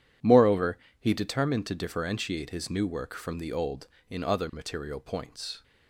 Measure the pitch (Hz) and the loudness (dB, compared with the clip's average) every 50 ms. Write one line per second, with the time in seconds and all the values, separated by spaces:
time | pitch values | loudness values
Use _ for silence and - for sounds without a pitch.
0 | _ _ _ _ - 107 120 123 113 104 101 90 90 87 - _ - - _ _ | _ _ _ _ 6 10 10 10 10 8 4 2 0 -2 -2 _ -16 -20 _ _
1 | - 117 104 95 104 - - 135 139 147 139 110 98 - 98 80 90 85 - 85 | 0 0 0 0 -2 -4 -2 -2 0 0 -2 -2 -2 -4 -6 -6 -6 -6 -4 -4
2 | 82 85 107 110 - - 90 80 71 - - 85 - - 85 95 104 92 82 71 | -2 -2 -4 -4 -2 -4 -4 -4 -4 -6 -8 -8 -6 -4 -2 0 0 0 -2 -6
3 | 67 - - - - 87 82 85 82 78 62 82 82 69 69 67 - _ _ _ | -8 -8 -12 -10 -8 -6 -6 -6 -6 -4 -2 -2 -2 -2 -4 -8 -12 _ _ _
4 | _ _ 92 90 76 78 101 92 87 80 76 78 - - - 80 71 71 71 67 | _ _ -8 -4 0 0 0 0 0 -6 -6 -10 -10 -8 -8 -8 -8 -8 -8 -10
5 | - - - 87 - - - - - - - - _ _ _ _ _ | -8 -6 -8 -8 -8 -10 -14 -14 -12 -12 -12 -14 _ _ _ _ _